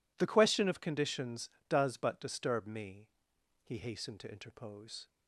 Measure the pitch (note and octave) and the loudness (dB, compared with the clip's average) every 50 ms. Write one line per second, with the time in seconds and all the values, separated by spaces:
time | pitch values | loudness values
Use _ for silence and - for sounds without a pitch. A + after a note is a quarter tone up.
0 | _ _ _ - F3+ - - A3 A3 A3 - - G#3 F#3 F3 - - F3 D3+ C#3 | _ _ _ 0 0 6 8 8 8 8 6 4 2 2 2 0 -4 -4 0 0
1 | D3 - - - C3 A#2+ A#2 A2+ - - _ _ _ _ D#3+ C#3+ C#3 C3+ A2+ - | 0 0 0 -4 -4 -6 -6 -8 -10 -12 _ _ _ _ 4 4 4 4 0 0
2 | - B2 - _ - - - - - C3+ A#2+ A2+ G2 G#2+ A2 A2 G#2 F#2+ F#2 G2+ | -2 -2 -2 _ -8 -8 -8 -4 0 0 0 0 -2 -4 -8 -8 -10 -10 -14 -18
3 | G#2+ _ _ _ _ _ _ _ _ _ _ _ _ _ C3 G2+ F#2 B2 G#2+ - | -20 _ _ _ _ _ _ _ _ _ _ _ _ _ -10 -8 -6 -8 -8 -8
4 | - - A2 F#2 - A2 G#2+ G2+ - A#2 - - B2 G#2 G2+ G#2 G#2+ A2+ - G2 | -10 -10 -10 -12 -12 -12 -12 -12 -14 -18 -14 -14 -12 -12 -12 -12 -14 -12 -14 -14
5 | - _ _ _ _ | -14 _ _ _ _